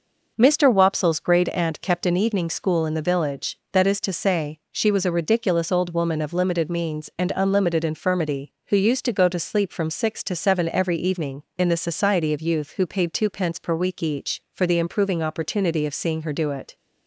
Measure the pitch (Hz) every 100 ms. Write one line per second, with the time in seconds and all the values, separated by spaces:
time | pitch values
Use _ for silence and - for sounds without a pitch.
0 | _ _ _ - 254 - 277 196 190 -
1 | 175 160 - 175 175 - 170 160 - 175
2 | 185 175 214 202 170 - 190 170 160 156
3 | 160 180 151 139 - - _ 190 190 196
4 | - - 196 180 147 156 _ - 214 202
5 | 180 170 156 226 202 170 165 180 175 165
6 | 170 156 151 170 185 170 160 170 165 151
7 | - - 180 - 196 196 180 165 160 156
8 | 185 180 156 139 143 _ _ 202 202 254
9 | - 202 180 180 - 208 196 - 160 -
10 | 220 - - 175 196 185 170 - 185 170
11 | 185 180 143 135 _ - 180 165 - -
12 | 202 190 156 151 160 160 147 - 180 196
13 | 175 - 214 - 175 - - 165 185 -
14 | 160 143 - - _ - 175 170 165 -
15 | 202 170 156 160 156 208 190 160 147 -
16 | 165 160 156 143 151 139 - - _ _